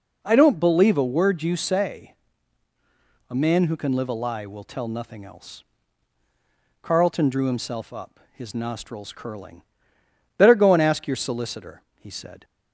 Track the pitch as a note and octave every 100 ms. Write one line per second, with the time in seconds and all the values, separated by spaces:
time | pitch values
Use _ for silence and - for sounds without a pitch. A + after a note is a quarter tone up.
0 | _ _ F#3+ A#3 D4+ E3+ F3 E3 G#3+ D#3
1 | B2+ C#3 G3 F3 D#3+ F3 - F#3+ F#3 F2
2 | - _ _ _ _ _ _ _ _ _
3 | _ _ _ B2 D#3 F3 E3+ E3 C#3+ C3
4 | B2+ A2+ A#2+ A2+ G2+ G#2 G2+ C#3 A#2 A2+
5 | A#2 A2 G2 F#2 - - _ _ _ _
6 | _ _ _ _ _ _ _ _ - E3
7 | F3 - C#3+ C3 C3+ B2 - A#2 - A#2
8 | F#2+ _ _ _ A2+ A#2 A#2 A2+ - G#2+
9 | G2+ - A#2+ G#2+ F2 E2+ _ _ _ _
10 | _ _ _ - G#3 A3+ G3+ E3+ D#3 D3+
11 | - C3 - A#2+ A#2 A2 E2 D#2+ _ _
12 | G#2 - - F2+ _ _ _